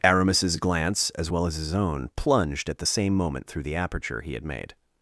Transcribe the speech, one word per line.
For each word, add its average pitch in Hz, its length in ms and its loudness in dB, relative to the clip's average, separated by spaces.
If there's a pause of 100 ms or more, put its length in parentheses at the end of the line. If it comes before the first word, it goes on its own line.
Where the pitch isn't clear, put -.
Aramis's 92 540 4
glance 87 540 0
as 82 200 -4
well 87 160 2
as 80 100 -2
his 78 180 -4
own 78 420 0
plunged 87 540 2
at 76 80 -6
the 85 80 -6
same 98 320 0
moment 78 300 0
through 76 180 -8
the 73 120 -4
aperture 82 460 -4
he 73 120 -8
had 58 100 -8
made. 60 300 -8 (280)